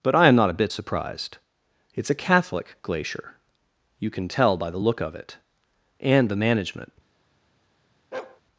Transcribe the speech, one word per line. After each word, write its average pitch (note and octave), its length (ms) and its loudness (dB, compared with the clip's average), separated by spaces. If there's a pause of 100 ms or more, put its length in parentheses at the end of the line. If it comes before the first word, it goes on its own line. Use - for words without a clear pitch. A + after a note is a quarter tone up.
But C3 120 2
I E3 120 8
am B2+ 80 10
not A2 140 6
a F2 120 -4
bit G#2 120 0
surprised. - 680 -8 (560)
It's A#2 160 -8
a C#3+ 40 2
Catholic - 680 -2
glacier. - 540 -6 (600)
You A2 120 -4
can F#2 180 -6
tell G#2+ 280 2
by E2+ 140 -6
the F#2+ 140 -6
look A2+ 180 0
of D#2+ 140 -8
it. - 220 -18 (640)
And C3 300 2
the G2+ 60 -4
management." G#2+ 580 -4 (1700)